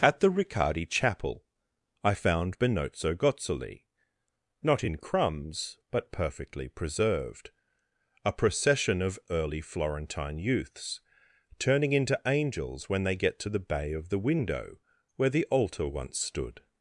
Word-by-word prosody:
At 145 0 +8
the 195 +2 +7
Riccardi 85 - 0
chapel - - +1 0.6
I 100 0 +5
found 90 +1 +1
Benozzo 125 -3 +1
Gozzoli, - - 0 0.8
not - - +4
in 80 - -1
crumbs, 75 0 -1
but - - -1
perfectly 65 -3 -5
preserved: 85 +8 -1 0.7
a - - +3
procession 140 -10 +3
of 95 0 -2
early 80 -2 -1
Florentine 75 -1 -4
youths, 120 +8 -2 0.6
turning 140 +2 +4
into 135 -1 +3
angels 130 - 0
when 95 -1 +1
they 95 -1 +1
get - - +1
to 105 - -4
the 105 -1 -1
bay 75 -5 -3
of 80 +2 -6
the 100 - 0
window 140 +6 -1 0.4
where 135 0 +3
the 155 +4 +3
altar 125 - +1
once 70 - -5
stood. - - -4
95 Hz, 130 wpm, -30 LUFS, -, 0.8 s, At